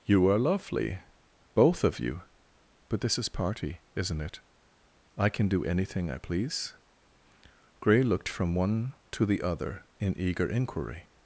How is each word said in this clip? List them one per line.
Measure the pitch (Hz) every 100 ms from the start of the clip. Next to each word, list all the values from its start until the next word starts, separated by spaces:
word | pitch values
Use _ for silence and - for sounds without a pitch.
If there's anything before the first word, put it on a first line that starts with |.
"You | - 101 92
are | 104
lovely, | 135 190 - - 110 98 - _ _ _ _
both | - 139 180
of | 90 -
you, | 60 82 - _ _ _ _ _ _
but | 107
this | 117 -
is | 110
party, | - 92 107 76 90 _
isn't | - 90 78
it? | 76 - _ _ _ _ _ _ _
I | - 104
can | - 101
do | 95
anything | - 87 95 95 87
I | 65
please?" | - 87 127 - - - _ _ _ _ _ _ - _ _ _
Gray | 110 113
looked | 131 87 -
from | - 90
one | 87 92 110 123 - _
to | -
the | 104 101
other | 90 85 - 98 - _
in | 98 -
eager | 92 87 92
inquiry. | 117 127 - 60 78 - _